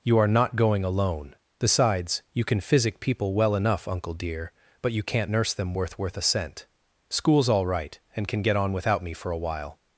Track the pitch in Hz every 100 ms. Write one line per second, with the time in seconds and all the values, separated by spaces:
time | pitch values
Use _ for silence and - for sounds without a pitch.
0 | 120 113 104 113 123 113 110 101 92 95
1 | 98 78 71 - _ _ 117 - 120 95
2 | 90 - _ 123 113 107 - 147 113 -
3 | - 123 101 98 110 101 107 98 - 90
4 | 87 82 87 80 82 _ _ _ 127 110
5 | - 120 98 110 110 - 92 92 90 -
6 | 95 95 - 107 78 - - _ _ _
7 | _ - - 147 123 104 92 90 73 -
8 | _ - 98 107 104 104 98 95 110 104
9 | 90 82 92 82 82 78 73 - _